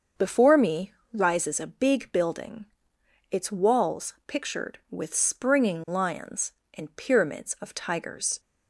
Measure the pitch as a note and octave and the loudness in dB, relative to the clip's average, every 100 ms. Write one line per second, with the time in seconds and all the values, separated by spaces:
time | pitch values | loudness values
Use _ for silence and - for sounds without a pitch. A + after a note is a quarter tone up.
0 | _ _ F#3 - C4 D#4 G3+ D#3+ F#3+ _ | _ _ 0 6 8 8 4 0 -8 _
1 | _ A3 F3+ F3 D#3 D3 D#3+ - C4 C4+ | _ 0 2 2 -2 -4 -8 0 2 2
2 | - F3+ E3+ - - - G#3 _ _ _ | 0 0 0 -4 -12 -16 -18 _ _ _
3 | _ _ _ F#3+ - G3 G3+ B3 F3 - | _ _ _ -6 -4 2 4 4 2 -2
4 | - _ - C#4+ - - - - _ F3+ | -10 _ -8 -8 -6 -8 -8 -12 _ -10
5 | D#3+ - - - C4 C#4 A3+ E3+ E3 F3+ | -6 -2 -2 -2 2 4 2 -2 -4 -2
6 | F#3 - - - - _ _ - D3+ - | -2 -4 -10 -8 -8 _ _ -14 -12 -12
7 | - B3 E3+ - - - - - - E3+ | 2 4 4 -2 -10 -10 -10 -10 -4 -4
8 | - - - - _ _ | -6 -6 -6 -6 _ _